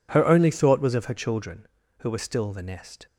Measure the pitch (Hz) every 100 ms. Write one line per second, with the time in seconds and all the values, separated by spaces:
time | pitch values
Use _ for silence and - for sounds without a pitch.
0 | _ 180 147 170 165 - 147 135 135 120
1 | - 117 - 110 101 85 _ _ _ _
2 | 120 110 - 123 104 98 92 92 - -
3 | -